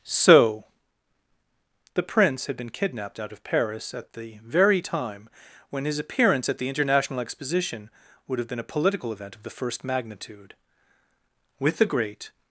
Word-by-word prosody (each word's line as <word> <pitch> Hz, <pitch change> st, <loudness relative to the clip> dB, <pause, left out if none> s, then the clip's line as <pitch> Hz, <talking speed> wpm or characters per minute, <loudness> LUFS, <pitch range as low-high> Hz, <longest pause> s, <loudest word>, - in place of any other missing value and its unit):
So! 110 Hz, -2 st, +7 dB, 1.3 s
The -, -, 0 dB
Prince 130 Hz, 0 st, +2 dB
had 140 Hz, -3 st, -5 dB
been 125 Hz, -1 st, -9 dB
kidnapped 115 Hz, -, -5 dB
out 105 Hz, -, -8 dB
of 105 Hz, -1 st, -17 dB
Paris 110 Hz, -1 st, -2 dB
at -, -, -11 dB
the 115 Hz, -2 st, -13 dB
very 185 Hz, -, +4 dB
time 115 Hz, -11 st, -6 dB, 0.4 s
when 140 Hz, 0 st, -5 dB
his 150 Hz, 0 st, -2 dB
appearance 150 Hz, -, +2 dB
at -, -, -2 dB
the 130 Hz, -, -4 dB
International 140 Hz, -1 st, +1 dB
Exposition 130 Hz, -3 st, -4 dB, 0.4 s
would 130 Hz, -2 st, -4 dB
have 120 Hz, -, -4 dB
been 120 Hz, 0 st, -7 dB
a 115 Hz, -, -10 dB
political 165 Hz, -, 0 dB
event 100 Hz, -2 st, -11 dB
of 105 Hz, -, -26 dB
the 115 Hz, -, -9 dB
first 120 Hz, -1 st, -5 dB
magnitude. 110 Hz, -6 st, -7 dB, 1.0 s
With 145 Hz, +4 st, 0 dB
the 225 Hz, -, +5 dB
Great 110 Hz, -, -4 dB
125 Hz, 160 wpm, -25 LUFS, 110-145 Hz, 1.3 s, So